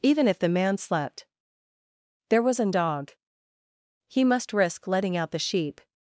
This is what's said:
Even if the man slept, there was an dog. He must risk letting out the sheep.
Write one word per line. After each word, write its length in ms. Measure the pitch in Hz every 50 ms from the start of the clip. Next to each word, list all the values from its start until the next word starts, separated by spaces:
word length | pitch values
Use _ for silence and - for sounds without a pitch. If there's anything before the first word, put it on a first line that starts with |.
Even 260 | - 269 294 302 277
if 120 | 220 180 _
the 100 | - 170
man 280 | 175 180 185 196 196
slept, 480 | 196 - - 185 160 143 123 _ - - _ _ _ _ _ _ _ _ _ _ _ _ _ _ _ _ _ _ _ _ _
there 120 | 226 226
was 180 | 233 254 247 240
an 120 | 226 196
dog. 420 | 180 180 170 165 151 143 143 - _ _ _ _ _ _ _ _ _ _ _ _ _ _ _ _ _ _ _
He 160 | _ - 262 262
must 300 | 254 247 254 - - -
risk 340 | 208 190 170 - - -
letting 300 | 196 185 185 190 190 180
out 140 | 170 165 156
the 80 | - 160
sheep. 420 | - - - 185 160 147 - - _ _ _ _